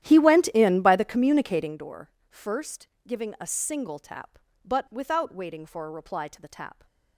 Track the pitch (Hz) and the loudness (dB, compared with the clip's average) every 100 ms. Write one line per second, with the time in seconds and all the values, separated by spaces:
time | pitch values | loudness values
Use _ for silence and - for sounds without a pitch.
0 | - 311 311 330 - 220 214 185 190 185 | 6 6 8 6 4 4 4 6 4 4
1 | 208 240 262 294 262 165 156 156 147 165 | 2 0 2 2 0 -4 -6 -12 -14 -16
2 | - _ _ _ 214 233 302 - _ _ | -20 _ _ _ -8 -8 -8 -18 _ _
3 | - 233 220 - 175 - - 302 220 147 | -12 -10 -10 -12 -10 -8 -6 -8 -8 -12
4 | _ - - _ _ _ 185 262 - 226 | _ -16 -16 _ _ _ -6 -6 -6 -12
5 | 269 320 320 185 175 156 160 170 156 160 | -6 -4 -4 -10 -12 -12 -14 -12 -10 -12
6 | - 180 151 - 151 - 151 _ _ _ | -10 -10 -10 -14 -20 -16 -16 _ _ _
7 | _ | _